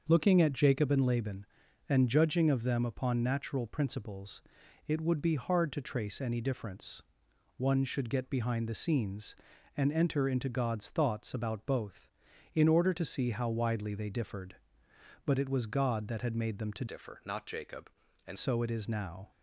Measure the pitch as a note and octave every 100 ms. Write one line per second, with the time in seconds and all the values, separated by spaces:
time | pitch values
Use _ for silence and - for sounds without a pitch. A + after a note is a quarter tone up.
0 | - D#3+ G3+ F#3 D#3 C#3 C#3+ C3+ C#3 C#3
1 | B2+ B2 G#2+ F#2+ - _ _ _ - C3+
2 | B2 C3+ D#3+ E3+ D#3+ C3 B2 A#2+ A#2 -
3 | B2+ A#2+ A#2+ C3+ - C#3 A#2 - C#3 B2+
4 | G#2+ G2 G2 - _ _ - _ - D#3
5 | D#3+ D#3+ E3 D3+ - F3+ E3 D3 - B2+
6 | G#2 - B2+ A#2+ A#2 B2+ A2 F#2 - -
7 | _ _ _ _ _ - C3 C3+ C3+ -
8 | A#2+ C3+ B2+ C3 A#2 A#2 A2+ A#2 - D3
9 | G2+ G2 - - - - _ - C#3+ D#3+
10 | E3+ D3 C3+ B2+ C3 B2+ A#2+ A2+ - -
11 | C#3 G#2+ - A#2+ A2+ A2 - C3 G#2 -
12 | _ _ _ - - D#3+ D#3 D#3+ F3 F3+
13 | D#3+ - A#2+ G#2 A#2+ A2+ A#2 A2+ G#2 G2+
14 | G#2 G#2+ A2 G2+ F#2 - _ _ _ _
15 | - - - C#3 C3+ C3 A2 C3+ C3+ A2
16 | G#2+ A2+ A#2+ A2+ A2+ G#2 G#2+ - A#2 D#2+
17 | - - G2 G#2 - E2 D2+ C2+ - _
18 | _ _ - G2 - A#2+ A#2 A2+ G#2 G#2+
19 | F#2 F2+ F#2+ _